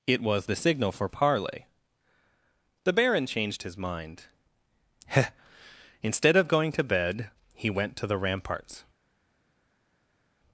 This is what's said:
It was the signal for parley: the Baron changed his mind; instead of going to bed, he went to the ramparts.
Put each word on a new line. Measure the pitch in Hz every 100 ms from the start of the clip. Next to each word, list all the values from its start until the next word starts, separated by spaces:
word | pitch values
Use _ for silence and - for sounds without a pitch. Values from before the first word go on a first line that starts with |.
| -
It | 123
was | 113 101 -
the | 101
signal | 170 147 101
for | - 98
parley: | - 143 127 90 - - _ _ _ _ _ _ _ _ _ _ _
the | 185
Baron | 180 247 202 131
changed | 113 107 -
his | - 92
mind; | 92 85 78 82 - _ _ _ _ _ _ _ - 143 - - - - - - - _
instead | 110 - 151 175
of | 160
going | 160 160
to | 151
bed, | 131 92 87 104 104 _ _
he | - 113
went | 98 101 -
to | 104
the | 101
ramparts. | 95 98 - 82 - - - _ _ _ _ _ _ _ _ _ _ _ _ _ _ _ _